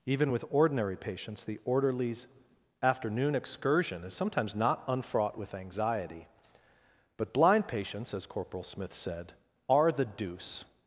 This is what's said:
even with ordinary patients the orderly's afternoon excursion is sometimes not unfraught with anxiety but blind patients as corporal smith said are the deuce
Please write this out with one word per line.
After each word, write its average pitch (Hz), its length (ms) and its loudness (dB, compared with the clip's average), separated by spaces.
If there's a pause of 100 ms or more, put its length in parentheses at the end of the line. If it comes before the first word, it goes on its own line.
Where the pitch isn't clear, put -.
even 135 260 2
with 120 200 0
ordinary 139 460 4
patients 104 480 -8
the 107 200 -6
orderly's 127 640 0 (540)
afternoon 127 540 2
excursion 135 680 0
is 92 100 -10
sometimes 113 420 -2
not 120 320 2
unfraught 123 500 0
with 101 160 -8
anxiety 95 760 -4 (880)
but - 160 -4
blind 185 340 6
patients 107 460 -6
as 95 140 -6
corporal 92 360 -6
smith 95 300 -8
said 87 400 -6 (340)
are 151 240 6
the 135 140 0
deuce 98 600 -6 (220)